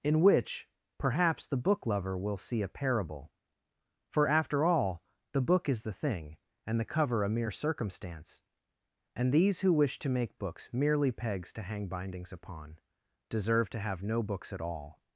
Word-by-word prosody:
In 155 +2 +4
which, 185 - +5 0.3
perhaps, 160 +5 +2
the 140 - -1
book 195 +11 +1
lover 95 -4 -1
will 100 +2 -2
see 110 +4 -1
a 100 - -1
parable. 95 - -2 0.8
For, 150 0 +3
after 155 -1 +3
all, 130 - +2 0.3
the 135 - +2
book 180 +4 +3
is 120 -5 0
the 110 - -5
thing, 85 - -4 0.3
and 115 +1 0
the 115 - -1
cover 130 -9 +1
a 100 - 0
mere 115 0 0
circumstance, 95 - -4 0.7
and 125 +2 +1
these 185 +4 +5
who 190 -2 +5
wish 145 -4 +3
to 140 - -2
make 125 -4 -1
books - - -6
merely 145 +1 +3
pegs 105 -7 -4
to 110 - -7
hang 105 +1 -5
bindings 90 0 -7
upon 80 -4 -13 0.5
deserve 115 0 +2
to 115 - -6
have 100 -3 -4
no 110 +3 0
books 100 -3 -4
at - - -6
all. 80 -3 -7
115 Hz, 175 wpm, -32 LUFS, 95-145 Hz, 0.8 s, which